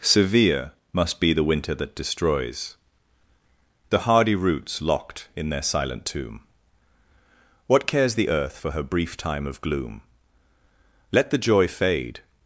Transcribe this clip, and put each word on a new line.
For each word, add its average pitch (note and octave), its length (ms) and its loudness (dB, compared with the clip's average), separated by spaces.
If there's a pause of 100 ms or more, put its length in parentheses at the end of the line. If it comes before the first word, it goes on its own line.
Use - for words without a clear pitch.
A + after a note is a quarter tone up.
Severe G2 680 4 (220)
must F2 260 -2
be E2+ 120 4
the D#2 120 2
winter D2+ 320 0
that C#2+ 200 -8
destroys C#2 800 -4 (1160)
The G#2 80 2
hardy A2+ 340 4
roots F2+ 480 -2
locked - 540 -4
in D#2 140 -4
their C#2+ 120 -4
silent C2+ 440 -4
tomb. A1+ 360 -8 (1300)
What C3+ 180 4
cares C3 300 0
the A2 140 2
earth C#2+ 280 0
for - 160 -6
her D2+ 140 -4
brief E2 340 -2
time C#2+ 300 -6
of C2+ 120 -10
gloom? B1+ 420 -6 (1080)
Let C3+ 200 2
the C#3 80 2
joy G2+ 280 4
fade! D#2 540 -2 (240)